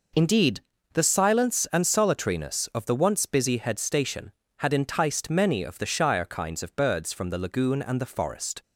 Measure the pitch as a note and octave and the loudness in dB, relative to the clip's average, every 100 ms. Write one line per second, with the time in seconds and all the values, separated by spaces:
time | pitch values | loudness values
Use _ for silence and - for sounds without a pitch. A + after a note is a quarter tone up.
0 | _ D#3 D#3+ A3+ D#3 G2+ _ _ _ - | _ 2 4 4 4 0 _ _ _ 0
1 | D#3+ - F#3+ A3+ B3 - - E3+ F3+ - | 2 4 4 4 2 0 0 0 2 2
2 | G#3 - A2 F2 C#2 - - A#2+ - B2 | 2 2 0 -2 -4 -6 -4 -6 -2 2
3 | F#3 G#3 - C#3 B2+ A#2+ A#2+ A2 - D3+ | 2 2 0 0 0 -2 -2 -4 -2 -2
4 | C3 - G2+ _ _ _ C#3+ C#3 C#3 - | -2 -6 -12 _ _ _ 0 0 0 0
5 | D#3 - - D#3+ G3+ A2+ D2+ - G#2 - | 0 -2 -2 2 2 0 -4 -6 -6 0
6 | D#3 G2 F2 - E2 E2 F2 - C#3 F2 | 2 2 -2 -4 -6 -6 -6 -2 0 0
7 | D#2+ - F#2 F2 F2+ B2+ B2+ C#3 C3+ B2+ | -4 -6 -4 -4 -2 0 0 0 -2 -4
8 | B2 - D2+ A#1 - - _ | -2 -4 -4 -4 -8 -10 _